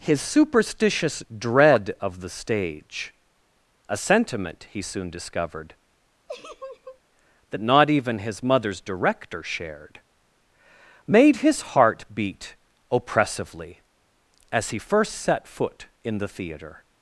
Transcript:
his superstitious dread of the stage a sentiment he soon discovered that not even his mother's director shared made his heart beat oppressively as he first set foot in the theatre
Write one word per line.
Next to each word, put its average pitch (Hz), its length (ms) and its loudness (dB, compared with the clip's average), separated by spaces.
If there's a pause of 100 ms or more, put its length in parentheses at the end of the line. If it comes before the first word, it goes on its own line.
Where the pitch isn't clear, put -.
his 147 160 2
superstitious - 1000 0 (160)
dread 117 600 6
of 92 220 -6
the 92 80 -10
stage 85 840 -6 (760)
a 104 80 -4
sentiment 117 760 -2
he 104 100 -8
soon 92 300 -8
discovered 82 640 -10 (1700)
that 95 140 -10
not 143 260 4
even 123 300 -2
his 104 240 -8
mother's 120 360 0
director 95 640 -6
shared 76 580 -12 (1040)
made 247 300 6
his - 360 0
heart 117 400 4
beat 101 440 -8 (340)
oppressively 92 920 -2 (720)
as 117 160 -2
he 117 80 -6
first 208 380 0
set - 320 -2
foot - 400 -6 (180)
in 107 140 -4
the 101 100 -4
theatre 80 560 -12 (180)